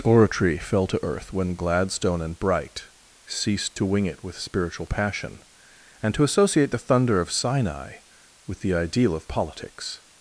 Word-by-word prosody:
Oratory 115 -3 +6
fell 95 -1 0
to - - -2
earth - - -5
when 90 -2 -2
Gladstone 90 0 0
and 80 +1 -7
Bright - - -2 0.4
ceased 105 -2 -2
to 105 - -1
wing 100 +1 +1
it 90 - -6
with 90 -2 -11
spiritual 90 -4 -4
passion, 105 -1 -3 0.6
and 110 -1 0
to 150 - +3
associate 160 -1 +5
the 120 - -1
thunder 120 -4 +3
of 85 - -1
Sinai 110 - -1 0.5
with - - -9
the 95 - -1
ideal 85 +5 +2
of 80 0 -9
politics. - - -6
95 Hz, 160 wpm, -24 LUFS, 85-115 Hz, 0.6 s, Oratory